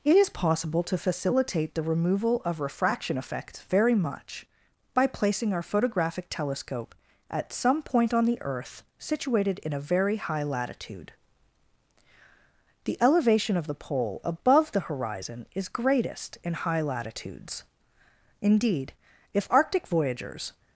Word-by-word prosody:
It 300 +4 +6
is 395 0 +8
possible 165 -1 0
to 180 +1 -1
facilitate 180 -1 0
the 160 - -1
removal 190 +9 +1
of 170 -2 -2
refraction 140 -2 -1
effects 130 - -7
very 215 +6 +5
much 175 -10 -3 0.5
by 255 +1 +6
placing 210 -4 0
our 175 - -1
photographic 180 -4 0
telescope 135 -5 -5 0.3
at - - -5
some 270 +5 +2
point 235 -4 +2
on 230 0 +4
the 240 +1 +1
earth 130 -2 -6 0.2
situated 220 - 0
in 155 - -5
a 140 - -2
very 185 +8 +1
high 155 -7 -3
latitude. 125 -4 -6 1.7
The - - -2
elevation 230 - +5
of 170 -3 -2
the 145 - -4
pole 125 -9 -3
above 260 - +4
the 200 - +1
horizon 120 - -6
is 190 0 -4
greatest 260 0 -1
in 175 - -3
high 165 -1 -1
latitudes. 120 -6 -6 0.8
Indeed, 205 - +3 0.4
if 200 -1 +1
Arctic 310 +8 +4
voyagers 145 -8 -2
180 Hz, 135 wpm, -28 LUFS, 150-230 Hz, 1.7 s, is